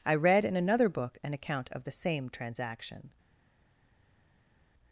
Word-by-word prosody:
I 155 - +4
read 180 +6 +6
in 185 - -1
another 215 +6 +4
book 125 -7 -6
an 145 0 -5
account 140 -2 -5
of - - -9
the 140 - -8
same 145 -4 -2
transaction. 120 -1 -8
145 Hz, 135 wpm, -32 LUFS, 125-180 Hz, -, read